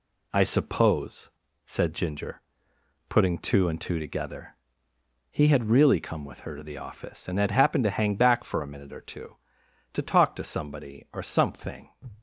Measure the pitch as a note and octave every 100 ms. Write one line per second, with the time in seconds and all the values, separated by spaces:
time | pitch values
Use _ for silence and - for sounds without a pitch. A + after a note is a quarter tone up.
0 | _ _ _ G2+ F#2+ - - - A2+ D#2+
1 | C#2 - - _ _ _ - - F2 -
2 | E2 D2 D#2 - _ _ _ _ _ _
3 | _ A2+ F#2 E2+ - G2+ F2+ D#2+ - E2+
4 | D2+ D#2 D2+ C#2+ - _ _ _ _ _
5 | _ _ _ - D3+ C#3+ G#2+ B2 D3 F2+
6 | - D#2 C#2+ - E2 C#2+ D2+ C#2 C#2 -
7 | - - - F#2 G2+ G#2 C#3+ C#3 G#2+ -
8 | G#2 G#2 B2 A#2+ - E2+ C#2+ C#2 C#2 C#2+
9 | - - - - _ _ _ _ _ -
10 | - F3+ D#3 - D#2+ - D2 C#2+ C#2 C#2
11 | - G2 - - A#2 - - C2 - _
12 | B2 -